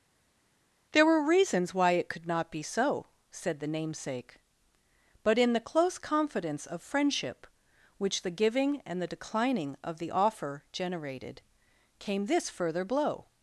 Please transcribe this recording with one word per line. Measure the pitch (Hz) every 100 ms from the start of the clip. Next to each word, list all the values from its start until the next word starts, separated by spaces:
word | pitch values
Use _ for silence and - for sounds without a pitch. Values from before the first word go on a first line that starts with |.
| _ _ _ _ _ _ _ _ _
There | 302
were | 311 320
reasons | 294 359 392 185 180
why | 185 180
it | 175 -
could | 170
not | 165 165 160
be | 156
so, | 151 - 269 143 - _ _
said | - 180 151
the | 151
namesake; | 160 156 156 - 127 - - _ _ _ _ _ _ _ _
but | 208 220
in | 240
the | 233
close | - 320 359 -
confidence | - 302 302 214 170 147
of | - 170
friendship | - 285 285 - 131 - - _ _ _ _ _
which | 196 -
the | 190
giving | 170 214 247 277 285 -
and | 180
the | 170
declining | 165 - 220 247 233 143 -
of | - 160
the | 170
offer | - 208 - 147 143 _
generated | - 180 180 147 131 113 131 _ _ _ _ _ _
came | - 196
this | 202 339 -
further | - 170 165
blow. | 190 269 277 - - _